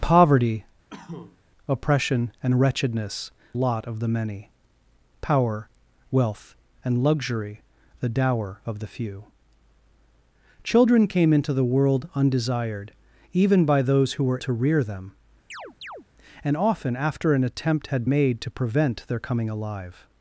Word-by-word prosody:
Poverty, 140 - +5 1.0
oppression 135 -3 0
and 125 -1 +2
wretchedness 125 -6 -1 0.2
lot 120 -3 -1
of 110 -1 -7
the 115 - -3
many. 110 -3 -4 0.7
Power, 115 -7 0 0.4
wealth 120 -5 -1 0.3
and 125 -1 0
luxury 120 -8 -1 0.4
the 125 - -1
dower 115 -6 -1
of 110 -3 -7
the 110 - -8
few. 105 -3 -10 1.3
"Children 235 -2 +5
came 175 -4 +3
into 145 -1 +2
the 135 0 +1
world 135 +4 +2
undesired 120 -6 -1 0.4
even 190 0 +5
by 145 -3 +4
those 135 0 +2
who 140 -2 -1
were 130 0 -1
to 130 -1 -3
rear 140 +5 +2
them, 100 -3 -11 1.3
and 145 0 +1
often 175 - 0
after 150 +2 0
an 130 -2 +2
attempt 155 +4 -2
had 135 -4 -2
made 135 -4 +2
to 125 - -7
prevent 125 -1 -1
their 120 -2 -3
coming 115 -2 -3
alive. 105 -5 -9
125 Hz, 130 wpm, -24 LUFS, 115-145 Hz, 1.3 s, Poverty